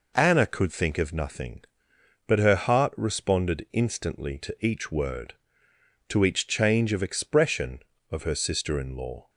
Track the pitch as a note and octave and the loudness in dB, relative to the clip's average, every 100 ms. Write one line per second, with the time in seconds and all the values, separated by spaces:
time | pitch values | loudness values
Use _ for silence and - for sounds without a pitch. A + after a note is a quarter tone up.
0 | _ B2+ D#3+ E3 A2 - F#2 - E2+ D2 | _ 2 4 4 2 0 -2 0 -2 0
1 | D#2 D#2+ C#2+ - B1 A#1+ _ _ _ _ | -4 -4 -6 -8 -10 -12 _ _ _ _
2 | _ _ - G#2+ G#2+ F#2+ - B2 C#3 - | _ _ 0 4 6 4 4 2 2 -2
3 | A2 - - F#2+ F2+ D#2+ - - A#2 - | -4 -2 2 2 2 -4 -4 -2 -2 -2
4 | E2+ - C#2+ C#2 - - A#2 A2 - D#2 | -6 -6 -8 -8 -10 -4 -2 -2 -4 -4
5 | C#2 B1+ - - _ _ _ _ _ _ | -4 -6 -12 -20 _ _ _ _ _ _
6 | _ G#2+ F#2+ - - - G#2+ A2+ A2+ G2+ | _ 2 2 2 -6 0 4 4 2 -2
7 | F#2 - - - - - C2 C2 _ _ | -2 -6 2 2 2 -2 -6 -8 _ _
8 | _ D#2+ E2 D2 - D2+ - D2 C2 C2 | _ -6 -4 -4 -4 -4 -2 -4 -4 -8
9 | B1+ A#1+ _ | -8 -10 _